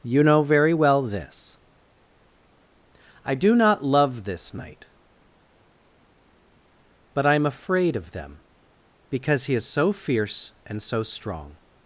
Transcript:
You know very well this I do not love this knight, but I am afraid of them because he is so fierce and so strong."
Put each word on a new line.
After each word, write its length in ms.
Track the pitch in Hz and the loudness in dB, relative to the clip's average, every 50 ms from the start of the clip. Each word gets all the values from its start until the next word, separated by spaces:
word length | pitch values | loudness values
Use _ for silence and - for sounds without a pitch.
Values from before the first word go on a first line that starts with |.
| - | -6
You 200 | 120 120 143 151 | 0 2 4 6
know 180 | 151 151 156 | 6 6 4
very 320 | 151 143 151 147 147 160 170 | 4 4 4 4 4 2 2
well 300 | 156 156 143 139 139 135 | 4 4 4 4 2 0
this 560 | 113 101 95 71 - - - - - - _ _ _ _ _ _ _ _ _ _ _ _ _ _ _ _ _ _ _ _ _ _ _ _ _ _ _ _ _ _ _ _ _ _ | -2 -6 -8 -8 -10 -16 -16 -16 -16 -18 _ _ _ _ _ _ _ _ _ _ _ _ _ _ _ _ _ _ _ _ _ _ _ _ _ _ _ _ _ _ _ _ _ _
I 120 | - 139 | -6 -4
do 200 | 135 170 208 233 | 0 2 4 4
not 280 | 240 226 214 208 - - | 6 4 4 2 2 0
love 400 | 139 135 143 143 135 127 117 95 | 2 4 4 4 2 0 -8 -8
this 300 | 104 90 82 - - - | -8 -8 -8 -10 -14 -14
knight, 320 | 127 - - - _ - _ _ _ _ _ _ _ _ _ _ _ _ _ _ _ _ _ _ _ _ _ _ _ _ _ _ _ _ _ _ _ _ _ _ _ _ _ _ _ _ _ _ _ _ _ _ | -14 -14 -16 -20 _ -20 _ _ _ _ _ _ _ _ _ _ _ _ _ _ _ _ _ _ _ _ _ _ _ _ _ _ _ _ _ _ _ _ _ _ _ _ _ _ _ _ _ _ _ _ _ _
but 120 | 147 135 | -2 0
I 100 | 143 147 | 2 2
am 100 | 147 147 | 2 0
afraid 500 | 147 131 - - - 185 185 180 175 139 | -2 -4 -6 -6 -2 0 0 0 0 -2
of 160 | 107 85 - | -4 -8 -10
them 320 | - 87 73 69 71 76 _ _ _ _ _ _ _ _ _ _ _ _ _ _ | -14 -14 -14 -14 -18 -20 _ _ _ _ _ _ _ _ _ _ _ _ _ _
because 360 | 139 131 131 151 147 131 - | -8 -6 -2 -2 -2 -2 0
he 80 | - 135 | -2 -2
is 140 | 117 - | -2 -2
so 240 | - - 147 151 196 | -4 -2 0 0 0
fierce 600 | 196 - - - 131 110 107 101 - - - - _ _ _ | -2 -4 -4 -2 -2 -2 -2 -4 -6 -10 -10 -12 _ _ _
and 160 | - 110 107 | -12 -10 -10
so 220 | - - 120 113 110 | -8 -6 -4 -4 -4
strong." 540 | - - - - 113 90 80 73 73 76 _ _ _ _ _ _ | -6 -10 -10 -10 -10 -10 -10 -12 -16 -20 _ _ _ _ _ _